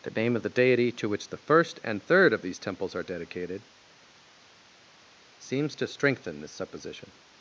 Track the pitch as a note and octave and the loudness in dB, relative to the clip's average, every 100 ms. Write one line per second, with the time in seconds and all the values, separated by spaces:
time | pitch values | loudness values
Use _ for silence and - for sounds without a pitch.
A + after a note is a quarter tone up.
0 | - A2 A#2 A#2+ G#2 - B2+ A#2+ A#2+ A2+ | -6 -2 0 0 -2 4 6 6 2 0
1 | A2 G2+ - - - D#3 E3 - - G#2 | -4 -4 -6 -12 4 4 4 -4 -8 -8
2 | - F3+ E3+ G#2+ F#2 F2+ - F2+ F#2 F#2 | 2 6 6 4 -4 -6 -8 -6 -6 -6
3 | E2+ F2 E2+ F2+ F2 F#2+ - _ _ _ | -6 -8 -8 -8 -8 -8 -12 _ _ _
4 | - _ _ _ - - _ - - - | -20 _ _ _ -20 -20 _ -20 -20 -20
5 | - - - - - C3 D3+ - B2+ - | -20 -20 -20 -20 -4 -2 -2 -2 -6 2
6 | C#3+ C3 - D2 D2+ - F#2+ D#2+ E2+ - | 2 2 -6 -10 -12 -10 -10 -10 -12 -14
7 | - - _ - | -18 -20 _ -20